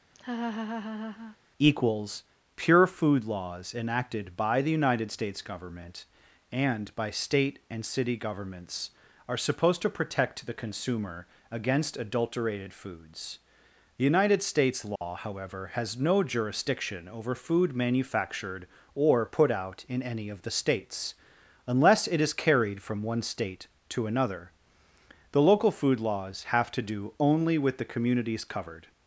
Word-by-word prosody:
Equals 110 -8 +3 0.3
Pure 175 +3 +8
food 150 -8 +3
laws 90 -4 -6
enacted 115 -5 -4
by 110 +6 +2
the 155 +3 0
United 125 -9 +2
States 105 -3 -5
Government, 90 -2 -12 0.5
and 125 -6 -1
by 110 -2 -3
State 140 +4 +1
and 115 -1 -7
City 125 -1 -1
Governments, 95 -5 -7 0.4
are - - -2
supposed 170 +1 +2
to - - +2
protect - - -2
the - - -5
consumer 105 -5 -5 0.3
against 130 +7 0
adulterated 115 -3 -3
foods. 80 -5 -11 0.6
The 130 - 0
United 195 +6 +5
States 145 -9 +2
law, 95 -5 -7
however, 95 -2 -9
has 120 -1 -3
no 180 +9 +3
jurisdiction 110 - -3
over 115 +5 -6
food 170 +6 +1
manufactured 125 -7 -2 0.3
or 140 -6 +4
put 150 +7 +3
out 95 0 -5
in 125 0 -3
any 115 -4 -6
of 100 -3 -11
the - - -7
States, - - -1 0.5
unless 130 - +7
it 165 - 0
is 150 0 +3
carried 115 -11 +3
from 105 +1 -6
one 115 +1 -2
State 95 -3 -5 0.2
to 120 -3 -2
another. 105 -7 -2 0.8
The 145 - +6
local 205 +6 +7
food 135 -7 +2
laws 95 -4 -4
have 120 0 +2
to - - -2
do 105 -2 -7
only 160 +2 +4
with 135 -2 +1
the 125 - -4
communities 120 -2 -1
covered. 85 -5 -9
115 Hz, 135 wpm, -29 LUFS, 100-135 Hz, 0.8 s, Pure